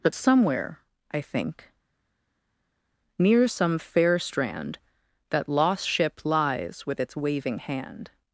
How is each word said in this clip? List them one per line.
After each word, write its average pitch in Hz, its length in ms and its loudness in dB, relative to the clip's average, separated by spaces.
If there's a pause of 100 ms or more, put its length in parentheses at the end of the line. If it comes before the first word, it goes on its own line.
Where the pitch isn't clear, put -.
But - 140 0
somewhere, 175 640 2 (320)
I 147 100 -4
think, - 440 -6 (1500)
near 226 300 6
some 170 300 0
fair 170 400 2
strand, 85 600 -6 (520)
That 151 180 -2
lost 156 400 0
ship - 380 -2
lies 147 640 -2
with 139 120 -4
its 127 180 -6
waving 143 420 -4
hand. - 520 -10 (240)